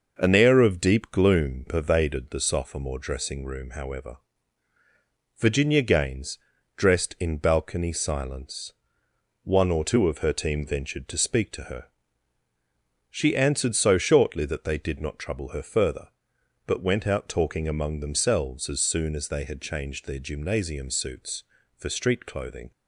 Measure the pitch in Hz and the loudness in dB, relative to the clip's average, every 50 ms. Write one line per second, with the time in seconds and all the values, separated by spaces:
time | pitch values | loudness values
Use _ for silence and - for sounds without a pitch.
0 | _ _ _ - - 92 92 101 113 123 131 131 123 107 90 87 - 92 101 113 | _ _ _ 0 2 4 6 8 8 8 8 8 6 6 4 2 4 4 4 4
1 | - _ - 98 92 98 95 85 76 67 65 65 65 - - 82 73 82 82 82 | 2 _ 2 4 6 6 6 6 2 0 -4 -8 -8 -4 -4 -2 2 2 2 4
2 | 80 73 64 67 62 - - 69 - - - 73 67 - - 73 69 67 65 67 | 4 2 -2 -6 -8 -6 -6 -4 -2 0 -2 -2 -2 -4 -8 -8 -6 -6 -8 -8
3 | - - 71 67 - - 69 69 67 67 67 65 65 62 65 - 67 67 67 65 | -6 -6 -6 -6 -6 -8 -6 -8 -6 -8 -8 -8 -10 -10 -10 -10 -8 -8 -8 -8
4 | 64 58 62 _ _ _ _ _ _ _ _ _ _ _ _ _ _ _ _ _ | -10 -12 -16 _ _ _ _ _ _ _ _ _ _ _ _ _ _ _ _ _
5 | _ _ _ _ _ _ _ - 117 113 110 135 143 151 151 147 127 104 92 78 | _ _ _ _ _ _ _ 0 0 2 2 2 0 2 2 2 4 4 2 2
6 | 71 65 65 67 67 - - _ _ _ _ _ _ _ _ - - 95 90 87 | 2 -2 -6 -10 -10 -12 -14 _ _ _ _ _ _ _ _ 2 4 4 4 4
7 | - - - _ 90 82 78 76 - 82 80 80 - - - 87 87 85 82 - | 0 -6 -6 _ -4 -4 -4 0 2 2 2 2 0 -2 -6 -4 -4 -4 -4 -4
8 | - - 76 71 67 65 67 67 67 - - - - - _ _ _ _ _ _ | -4 -4 -4 -4 -4 -8 -10 -12 -14 -14 -14 -14 -14 -16 _ _ _ _ _ _
9 | _ _ _ _ _ _ _ _ _ - 92 95 92 90 87 80 78 - - - | _ _ _ _ _ _ _ _ _ 2 4 4 4 4 2 0 0 2 2 4
10 | 95 82 76 - - 76 73 - - 80 73 73 71 71 73 69 67 - - - | 4 4 2 0 -2 -2 0 0 -2 -2 -2 -2 -2 -4 -4 -6 -6 -8 -10 -12
11 | 67 - - - - - - 120 98 _ - - - - 67 64 - _ _ _ | -12 -8 -4 -4 -4 0 0 -2 -2 _ -8 -16 -12 -12 -12 -14 -14 _ _ _
12 | _ _ _ _ _ _ _ _ _ _ _ _ _ _ _ _ _ _ _ _ | _ _ _ _ _ _ _ _ _ _ _ _ _ _ _ _ _ _ _ _
13 | _ _ - - - 151 - - 135 143 147 - - 123 104 - - 107 95 87 | _ _ -6 0 2 2 2 4 2 2 2 0 -2 -2 0 2 4 4 4 4
14 | - - 160 143 113 - - 82 76 71 80 - _ 80 78 73 _ 87 76 71 | 6 6 6 6 6 4 0 -4 -4 -2 -4 -6 _ -4 -4 -2 _ -6 -6 -4
15 | 76 73 - - - - 71 67 69 69 - 73 73 - - 110 101 82 71 - | -6 -8 -8 -8 -10 -8 -8 -8 -8 -8 -8 -10 -10 -2 0 2 2 2 0 -4
16 | - _ _ _ _ _ _ _ _ _ _ _ _ - 95 - 90 92 95 110 | -14 _ _ _ _ _ _ _ _ _ _ _ _ -4 -4 -2 0 0 0 0
17 | - 101 98 101 - - - 95 80 73 - 80 80 78 76 76 76 76 78 76 | 2 0 0 0 -2 -2 0 0 0 0 -2 -4 -4 -2 -2 -2 -2 -2 -4 -4
18 | 73 71 73 - - 123 117 87 69 65 65 64 - - 71 69 - - - 85 | -6 -4 -4 -2 0 2 2 0 0 -4 -8 -10 -8 -8 -4 -4 -2 -2 0 -2
19 | 80 78 76 73 71 - 76 73 67 - 69 67 - - 80 76 69 69 67 - | -2 -2 -4 -6 -6 -6 -6 -6 -6 -6 -10 -10 -8 -8 -6 -6 -6 -8 -10 -10
20 | _ - 69 67 67 - 73 73 76 87 107 113 92 82 78 69 67 67 - - | _ -10 -10 -10 -8 -8 -8 -6 -4 -2 -2 -2 -2 -4 -6 -8 -8 -6 -6 -6
21 | - 67 64 - _ - - - _ _ _ _ _ _ _ _ - 76 - - | -6 -6 -10 -12 _ -12 -12 -12 _ _ _ _ _ _ _ _ -8 -8 -8 -2
22 | - 123 123 - - - - 71 64 - - 62 58 62 _ _ _ | 0 0 -2 -2 -6 -12 -10 -8 -10 -8 -10 -12 -16 -16 _ _ _